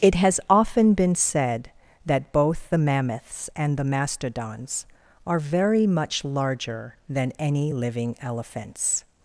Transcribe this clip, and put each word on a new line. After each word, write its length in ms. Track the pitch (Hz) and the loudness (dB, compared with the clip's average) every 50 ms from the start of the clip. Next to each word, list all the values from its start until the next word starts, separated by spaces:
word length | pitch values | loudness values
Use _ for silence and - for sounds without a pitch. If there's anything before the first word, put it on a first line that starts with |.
It 140 | - 196 185 | 6 6 6
has 240 | 175 190 190 180 - - - | 6 4 4 2 2 2 4
often 460 | 190 208 220 - - 233 220 220 208 | 4 4 4 2 2 4 6 6 6
been 180 | 190 185 180 175 | 4 4 2 2
said 560 | - - - - 151 135 123 117 113 117 - _ - _ _ _ _ - | 0 -2 0 0 0 0 0 -2 -4 -6 -12 _ -20 _ _ _ _ -2
that 260 | 160 143 135 135 - - | 0 0 0 -2 0 2
both 380 | 151 147 156 165 - - - | 2 2 2 0 -2 -4 -2
the 80 | 175 165 | 0 2
Mammoths 720 | 151 147 139 139 131 123 113 120 - - - - - - - | 4 4 2 2 0 -2 -4 -6 -10 -14 -14 -12 -12 -12 -6
and 220 | - 151 147 143 | -4 -2 -2 0
the 60 | 139 139 | 0 0
Mastodons 1000 | 139 139 135 143 139 - - - 127 117 123 117 110 110 113 123 - - - - - - _ _ _ _ _ - | 0 0 0 -2 -2 -4 -4 -6 -6 -4 -6 -8 -8 -10 -12 -10 -8 -8 -8 -8 -12 -20 _ _ _ _ _ -6
are 100 | 175 170 | -2 -2
very 480 | 165 147 143 160 175 196 208 220 220 220 | -2 -2 0 0 2 2 2 4 4 4
much 400 | 202 180 156 151 - - - - | 4 2 2 0 -2 -4 -6 -4
larger 720 | 143 139 139 135 135 135 123 - 120 113 113 113 117 - _ _ - | -2 -2 0 0 0 -2 -4 -6 -8 -8 -8 -10 -14 -18 _ _ -6
than 240 | 135 139 127 127 - | -4 -2 -2 -2 -4
any 360 | - 156 147 147 143 147 151 | -4 -2 0 0 0 0 -2
living 480 | 143 127 120 120 113 120 117 117 117 - | -2 -2 -2 -2 -2 -2 -4 -4 -6 -6
elephants. 840 | - 123 120 117 117 - - 117 110 104 - - - - - - - _ _ _ | -8 -6 -6 -6 -8 -8 -12 -12 -12 -12 -10 -6 -4 -4 -4 -4 -6 _ _ _